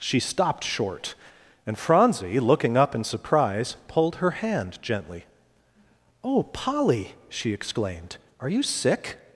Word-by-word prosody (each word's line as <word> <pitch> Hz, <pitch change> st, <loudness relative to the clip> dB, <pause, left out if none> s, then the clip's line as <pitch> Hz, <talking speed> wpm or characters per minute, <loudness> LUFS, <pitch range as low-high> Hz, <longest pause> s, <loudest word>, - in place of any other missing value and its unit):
She -, -, +2 dB
stopped -, -, 0 dB
short, -, -, -3 dB, 0.5 s
and 110 Hz, 0 st, -4 dB
Phronsie, 165 Hz, -, +4 dB
looking 120 Hz, -1 st, +3 dB
up 140 Hz, +2 st, +5 dB
in 110 Hz, -, -2 dB
surprise, 115 Hz, -1 st, 0 dB
pulled 160 Hz, +1 st, +1 dB
her 180 Hz, -1 st, +1 dB
hand 185 Hz, -, -4 dB
gently. 95 Hz, -7 st, -6 dB, 1.0 s
"Oh, 250 Hz, -2 st, +2 dB
Polly," 260 Hz, -, -1 dB, 0.2 s
she 115 Hz, -3 st, -3 dB
exclaimed, 95 Hz, -4 st, -6 dB, 0.2 s
"are -, -, -5 dB
you 245 Hz, +9 st, +1 dB
sick?" -, -, 0 dB
120 Hz, 130 wpm, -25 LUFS, -, 1.0 s, up